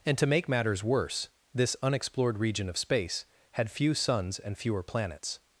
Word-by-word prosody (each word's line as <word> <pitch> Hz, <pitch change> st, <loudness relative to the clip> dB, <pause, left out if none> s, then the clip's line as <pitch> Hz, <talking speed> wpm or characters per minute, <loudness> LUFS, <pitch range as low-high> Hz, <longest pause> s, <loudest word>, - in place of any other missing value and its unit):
And 145 Hz, -3 st, +3 dB
to 150 Hz, -, +5 dB
make 150 Hz, +3 st, +3 dB
matters 110 Hz, -6 st, +2 dB
worse, 125 Hz, +5 st, +1 dB, 0.2 s
this 125 Hz, -1 st, +2 dB
unexplored 130 Hz, -3 st, +1 dB
region 105 Hz, -3 st, 0 dB
of 90 Hz, -, -6 dB
space -, -, +1 dB, 0.3 s
had 115 Hz, -2 st, -1 dB
few 150 Hz, +9 st, +2 dB
suns 95 Hz, -9 st, +1 dB
and 100 Hz, -1 st, -8 dB
fewer 105 Hz, -6 st, -2 dB
planets. 95 Hz, -6 st, -4 dB
115 Hz, 170 wpm, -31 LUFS, 100-135 Hz, 0.3 s, to